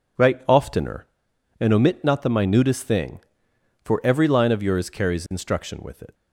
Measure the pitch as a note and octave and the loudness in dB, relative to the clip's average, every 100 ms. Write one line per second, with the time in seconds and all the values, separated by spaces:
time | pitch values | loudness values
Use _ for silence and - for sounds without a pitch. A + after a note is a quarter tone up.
0 | _ - B2+ C3 - C3+ - - C2 G#1+ | _ 0 2 2 2 2 2 -6 -6 -10
1 | _ _ _ _ _ _ A2+ G#2+ C#3+ F3+ | _ _ _ _ _ _ 2 4 4 2
2 | D3 C#3 B2+ A2+ G2 A2 C3 B2 - G#2 | -2 -2 -2 0 2 2 2 -2 -2 -4
3 | C2 - _ _ _ _ _ _ - A2+ | -4 -12 _ _ _ _ _ _ -4 0
4 | B2 C3+ D#3+ C3 A#2 A2 G2+ F#2 F2 - | 2 2 2 2 2 0 0 -2 -4 -4
5 | F#2+ F2 E2+ F#2 - F2+ - - - - | -4 -4 -6 -10 -6 -8 -6 -14 -14 -16
6 | - _ _ | -20 _ _